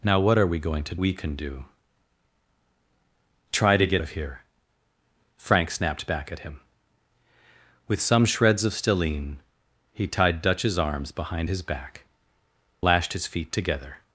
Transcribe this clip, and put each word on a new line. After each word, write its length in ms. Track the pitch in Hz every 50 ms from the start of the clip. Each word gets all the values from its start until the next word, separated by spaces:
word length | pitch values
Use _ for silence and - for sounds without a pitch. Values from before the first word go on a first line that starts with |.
| -
"Now 160 | 104 98 98
what 200 | 95 107 113 110
are 80 | 101
we 100 | 87 85
going 260 | 82 78 85 78 76 76
to 100 | - 87
we 180 | 87 92 95 92
can 220 | - - 78 73
do 280 | 71 73 71 67 67 65 - _ _ _ _ _ _ _ _ _ _ _ _ _ _ _ _ _ _ _ _ _ _ _ _ _ _ _ _ _ _ _ _ _ _ _ _
try 280 | - - 107 101 101 98
to 80 | 101
get 160 | 90 95 90
of 100 | 76 -
here!" 340 | - 82 76 67 65 - _ _ _ _ _ _ _ _ _ _ _ _ _ _ _ _ _ _ _
Frank 340 | _ - - 110 90 85 85
snapped 360 | - - 90 78 76 - -
back 260 | - 82 76 76 -
at 80 | 80 -
him. 200 | - 78 73 69 _ _ _ _ _ _ _ _ _ _ _ _ _ _ _ _ _ _ _ _ _ _ _ _ _ -
With 120 | 107 -
some 240 | - - 120 117 117
shreds 400 | 110 - - 117 110 107 98 107
of 80 | 110
stellene, 680 | - - - 113 101 90 85 78 76 73 71 71 71 71 _ _ _ _ _ _ _ _ _ _
he 140 | _ - 104
tied 360 | 87 - - 92 87 82 80
Dutch's 360 | 82 95 92 - - 113 92 87
arms 340 | 80 76 73 73 71 71
behind 380 | - - 85 - 90 82 82
his 160 | 78 92 92 -
back, 420 | - 76 69 69 - _ - _ _ _ _ _ _ _ _ _ _ _ _ _ _ _ _
lashed 300 | - 90 87 87 85 -
his 140 | - 87 -
feet 240 | - - 87 82 -
together. 500 | - 107 87 87 76 73 69 69 - - _ _